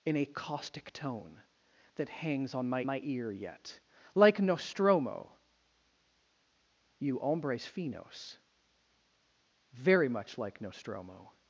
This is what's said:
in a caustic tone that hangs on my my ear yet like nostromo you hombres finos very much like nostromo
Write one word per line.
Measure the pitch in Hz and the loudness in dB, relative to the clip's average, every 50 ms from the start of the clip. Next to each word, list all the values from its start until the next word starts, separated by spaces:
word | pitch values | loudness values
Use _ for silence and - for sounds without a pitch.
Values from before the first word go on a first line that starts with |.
| _ | _
in | 165 156 | 0 0
a | 147 143 | 0 0
caustic | - - - - - 147 143 - - - 147 - - | -2 -4 -10 -6 -6 -6 -6 -8 -10 -12 -12 -14 -14
tone | _ - 147 135 123 107 - 80 80 104 - _ _ _ _ _ _ _ - _ _ | _ -8 -6 -6 -6 -6 -10 -14 -18 -20 -20 _ _ _ _ _ _ _ -20 _ _
that | - 147 - | -6 -6 -6
hangs | - - 165 160 143 135 135 123 - | -6 -6 -2 -2 0 0 -2 -2 -2
on | 127 127 123 | -2 -2 0
my | 127 127 127 | 0 0 0
my | 135 135 135 - | -2 -4 -4 -4
ear | 143 135 123 117 110 101 | -4 -4 -2 -2 -4 -4
yet | 95 98 87 87 - - - - - _ _ _ - - - _ | -6 -8 -10 -10 -12 -16 -16 -16 -16 _ _ _ -20 -20 -4 _
like | 190 208 208 208 208 | 8 8 8 8 6
nostromo | 196 190 175 160 - - - - 196 196 196 165 131 107 - - - - - _ _ _ _ _ _ _ _ _ _ _ _ _ _ _ _ _ _ _ _ _ _ _ _ _ _ _ _ _ _ _ _ _ | 2 2 2 0 -2 -8 -2 4 6 6 6 6 4 0 -4 -8 -12 -14 -18 _ _ _ _ _ _ _ _ _ _ _ _ _ _ _ _ _ _ _ _ _ _ _ _ _ _ _ _ _ _ _ _ _
you | 143 143 127 - | -2 -2 -2 0
hombres | - 139 156 170 151 143 123 117 - | 0 0 -2 0 -2 -2 -4 -4 -6
finos | - - 190 175 143 104 85 - - - - - - - _ _ _ _ _ _ _ _ _ _ _ _ _ _ _ _ _ _ _ _ _ _ _ _ _ _ _ 131 | -10 -8 -6 -6 -6 -6 -8 -12 -16 -16 -16 -16 -16 -18 _ _ _ _ _ _ _ _ _ _ _ _ _ _ _ _ _ _ _ _ _ _ _ _ _ _ _ -16
very | 120 127 180 190 180 156 | 0 4 6 6 6 6
much | 127 120 107 98 - - | 2 0 -4 -6 -8 -8
like | - 113 101 - - | -6 -6 -6 -6 -10
nostromo | 113 95 90 - - 117 104 98 92 92 92 98 98 104 _ _ _ | -12 -12 -12 -12 -12 -10 -10 -10 -10 -14 -16 -18 -20 -20 _ _ _